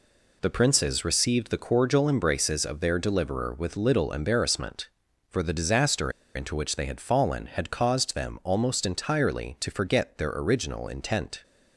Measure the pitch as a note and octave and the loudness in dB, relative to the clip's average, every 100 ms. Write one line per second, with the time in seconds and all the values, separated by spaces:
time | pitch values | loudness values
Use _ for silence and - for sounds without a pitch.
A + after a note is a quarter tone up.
0 | _ _ _ _ F#2 - B2+ C#3 - - | _ _ _ _ -4 4 4 4 2 -2
1 | F2 - - A#2+ A2 F2+ - A#2+ B2+ C#3+ | 0 0 2 2 0 -4 2 2 4 4
2 | D3 C3+ E2+ C#2+ - D2+ - D2+ E2+ F2 | 4 2 2 2 0 0 -4 -2 0 2
3 | G#2 G2 C#2+ C2+ A#1+ B1+ E2+ G#2 A2+ C#3 | 2 0 0 -2 -4 -4 -4 0 2 2
4 | D2+ G2+ D2+ A#2 D#2+ - A2+ - - _ | 2 -2 0 2 2 -2 -4 -10 -16 _
5 | _ _ _ - E2+ D#2+ E2 A#2 C#3 - | _ _ _ -2 0 -2 2 2 2 0
6 | C#2+ - _ C2 C2+ D2+ D2 - C#2 C2 | -2 -6 _ -8 -4 -4 -4 -4 -4 -6
7 | - B2+ A#2 B1 A1 - E2 - A#2+ C3 | 0 2 2 -2 -4 -6 -6 0 0 2
8 | - - A#1+ - F2+ G2 B2 - G2 F2+ | 0 -2 -6 -6 0 2 2 0 -2 -2
9 | - D3+ A#2+ A#1+ A#1 C2+ - - F#2+ B2+ | -2 2 2 0 -6 -6 -6 -2 2 2
10 | - - D#2 - D2+ B2+ C#2+ A1+ A1 C2+ | 0 -4 -4 0 2 2 0 -6 -8 -8
11 | - G#2+ - - _ _ _ | -4 -4 -4 -12 _ _ _